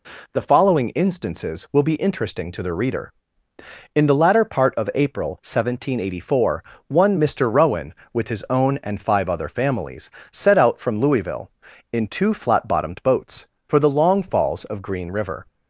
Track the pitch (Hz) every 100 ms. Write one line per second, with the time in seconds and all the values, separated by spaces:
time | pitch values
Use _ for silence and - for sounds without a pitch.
0 | - - - 127 - 143 196 160 113 135
1 | 190 170 98 85 87 80 - 143 147 160
2 | - - 107 - 85 - 90 87 127 82
3 | - _ _ _ _ - - - - 151
4 | 147 139 165 220 220 - 131 - 104 -
5 | 143 101 82 90 - 120 113 123 - 123
6 | 95 90 - 135 104 73 - - _ 143
7 | 202 185 151 - 127 123 160 90 71 -
8 | - 117 110 110 - 131 131 139 - 101
9 | - 101 90 85 78 - 135 117 71 65
10 | - - - - 202 196 120 - - 107
11 | 139 131 87 62 - _ - - _ 117
12 | 107 - 208 208 - 110 110 85 78 85
13 | - 123 - - - _ _ 147 147 139
14 | 165 196 - 98 71 80 - 104 95 92
15 | 87 101 95 - - _